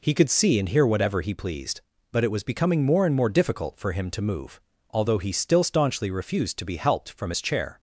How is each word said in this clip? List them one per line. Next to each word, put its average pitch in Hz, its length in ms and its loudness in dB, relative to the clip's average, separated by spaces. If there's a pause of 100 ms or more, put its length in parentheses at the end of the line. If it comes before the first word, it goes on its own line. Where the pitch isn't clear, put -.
He 151 140 0
could 151 160 4
see 170 260 4
and 98 100 0
hear 135 180 4
whatever 101 360 2
he 92 140 -4
pleased, 73 460 -8 (300)
but 117 120 2
it 110 80 0
was 104 120 -4
becoming 165 400 0
more 165 220 4
and 151 100 2
more 127 140 2
difficult 101 480 0
for 101 140 -2
him 92 200 -2
to - 100 -6
move, 92 380 -4 (320)
although 110 260 0
he 95 160 -4
still 170 320 2
staunchly 135 480 0
refused 95 480 -4
to - 60 -8
be 87 100 -4
helped 120 360 -2
from 90 200 -6
his 85 120 -4
chair. 90 380 -4 (140)